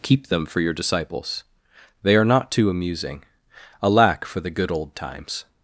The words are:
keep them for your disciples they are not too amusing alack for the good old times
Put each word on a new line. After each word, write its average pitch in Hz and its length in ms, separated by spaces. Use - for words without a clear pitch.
keep 135 260
them 82 180
for 80 140
your 82 140
disciples 82 680
they 101 140
are 110 100
not 123 240
too 104 220
amusing 87 520
alack 101 420
for - 160
the 87 100
good 92 220
old 78 240
times - 480